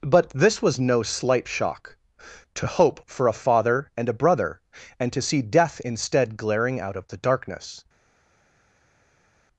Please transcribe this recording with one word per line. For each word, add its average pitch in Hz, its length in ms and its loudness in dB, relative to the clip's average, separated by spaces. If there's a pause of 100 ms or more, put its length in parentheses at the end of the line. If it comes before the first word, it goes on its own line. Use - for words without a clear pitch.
But 165 240 4
this 175 320 2
was 151 160 2
no 123 240 2
slight 127 440 -2
shock. - 480 -6 (600)
To - 100 -6
hope - 420 2
for 127 200 0
a 110 120 0
father 120 560 2
and 120 140 -2
a 113 80 -4
brother 113 440 2 (380)
and 123 140 -2
to 131 80 -2
see 139 220 0
death 151 380 2
instead 117 560 -2
glaring 113 420 -2
out 98 160 -8
of - 140 -12
the 113 80 -12
darkness! - 680 -4 (1800)